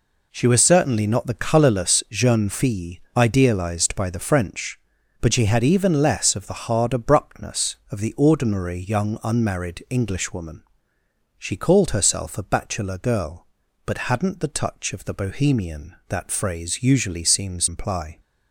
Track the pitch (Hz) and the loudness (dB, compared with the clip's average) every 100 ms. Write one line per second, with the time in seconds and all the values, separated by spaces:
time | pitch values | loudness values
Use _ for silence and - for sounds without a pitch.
0 | _ _ _ - 123 120 - 175 143 110 | _ _ _ 0 4 6 8 6 4 0
1 | 104 120 127 113 - 156 147 98 87 - | 2 0 -2 -6 2 6 6 4 0 -2
2 | - 101 123 117 101 - 135 101 87 90 | -2 0 2 4 0 0 -2 -2 -8 -14
3 | - 123 117 131 131 101 85 85 - - | -4 2 4 4 4 2 -2 -2 -4 -2
4 | 92 90 - 147 92 - - - _ _ | -4 -6 0 0 0 -6 -12 -14 _ _
5 | _ _ 123 123 107 117 123 190 190 147 | _ _ 0 2 2 2 4 2 2 2
6 | 147 101 - 104 - - - 117 120 127 | 2 2 -2 -2 -8 -12 -2 0 0 -2
7 | 117 143 - - - - - - _ 101 | 2 2 2 -16 -12 -6 -6 -8 _ -6
8 | 110 - 147 156 120 98 87 87 92 104 | -6 2 2 4 0 -2 -4 -6 -4 -2
9 | 104 110 113 117 110 90 87 85 - 127 | -2 -4 -2 0 0 -2 -6 -10 -6 -4
10 | 107 92 - 90 82 80 _ _ _ _ | -2 -4 -6 -8 -12 -16 _ _ _ _
11 | _ _ _ _ - 101 - 196 180 104 | _ _ _ _ -10 -4 4 4 4 0
12 | - 87 82 - 98 127 - - 98 95 | 0 -2 -8 -10 -4 -4 -4 -6 -6 -4
13 | 123 113 78 85 _ _ _ _ - 104 | -2 -2 -2 -10 _ _ _ _ -8 -6
14 | - 123 190 - 151 - - _ - 98 | -2 0 -2 -4 -6 -4 -6 _ -10 -8
15 | - 92 95 - 143 127 87 76 80 - | -10 -6 -6 0 0 2 -2 -10 -14 -20
16 | _ 95 - - 101 82 85 - 123 135 | _ -6 -4 -4 -4 -6 -8 -2 2 2
17 | 104 85 82 - 98 90 - 87 - 90 | 0 -4 0 0 -2 -4 -4 -4 -4 -4
18 | 78 - _ _ _ | -6 -16 _ _ _